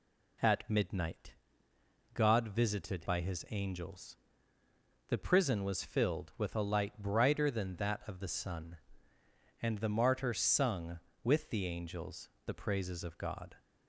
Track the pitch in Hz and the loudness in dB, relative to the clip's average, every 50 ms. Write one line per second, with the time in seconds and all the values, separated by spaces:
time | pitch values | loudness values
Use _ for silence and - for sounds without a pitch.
0 | _ _ _ _ _ _ _ - - 113 104 - - - 107 104 101 - - 92 | _ _ _ _ _ _ _ 2 4 4 4 4 2 0 2 2 2 2 0 0
1 | 85 82 - _ - - - _ _ _ _ _ _ _ _ _ _ _ _ _ | 0 -2 -2 _ -18 -20 -20 _ _ _ _ _ _ _ _ _ _ _ _ _
2 | _ _ - - 110 107 110 120 117 110 98 110 120 107 101 101 - - 98 87 | _ _ 0 4 6 6 6 4 2 0 2 2 2 2 2 -2 -2 -2 -4 -4
3 | - - 90 87 85 95 92 - - - 113 101 98 95 92 90 85 87 90 - | 0 0 0 0 0 -2 -2 -4 -6 -4 -4 -2 -2 -2 -2 -4 -6 -8 -10 -14
4 | - - - _ _ _ _ _ _ _ _ _ _ _ _ _ _ _ _ _ | -16 -18 -18 _ _ _ _ _ _ _ _ _ _ _ _ _ _ _ _ _
5 | _ - 117 110 - - 180 196 175 139 120 101 98 98 95 - - - - 139 | _ -4 -4 -4 2 4 4 4 6 4 2 2 2 0 -2 -4 -6 -2 0 2
6 | 117 92 82 82 82 - - - 110 - - 113 104 101 104 104 104 101 - - | 2 2 0 -2 -6 -8 -4 -4 -4 0 0 -2 0 2 2 0 0 -2 -6 -6
7 | 101 101 101 110 120 139 147 147 147 147 120 113 98 95 92 82 104 104 107 - | -4 0 2 4 4 4 4 2 0 0 0 -2 -4 -4 -4 -2 -2 -2 -2 -4
8 | - - 95 90 95 92 - - - 95 87 82 82 85 85 - _ - - - | -6 -10 -8 -6 -6 -6 -6 -6 -6 -4 -6 -6 -6 -10 -12 -16 _ -20 -20 -20
9 | - _ _ _ _ _ _ _ _ _ _ _ - 117 110 101 110 107 104 110 | -20 _ _ _ _ _ _ _ _ _ _ _ -2 -2 -2 0 0 0 2 4
10 | 120 127 131 - - 123 113 - - - - - 139 123 101 87 82 85 87 82 | 4 2 2 2 0 -2 -2 0 0 0 2 2 2 2 0 -2 -4 -6 -8 -10
11 | _ _ _ _ _ 117 143 160 - - - 104 92 87 85 85 87 82 90 85 | _ _ _ _ _ 2 2 2 2 -4 -4 -2 -2 -2 -2 -4 -6 -6 -6 -6
12 | 80 85 85 - - _ _ _ _ - 95 - - 113 101 98 92 90 90 85 | -8 -8 -10 -12 -16 _ _ _ _ -8 -8 -4 -2 -2 0 0 0 -2 -4 -4
13 | 90 85 - _ 90 85 82 87 87 85 - - _ _ _ _ _ | -6 -8 -8 _ -6 -6 -6 -6 -10 -14 -16 -20 _ _ _ _ _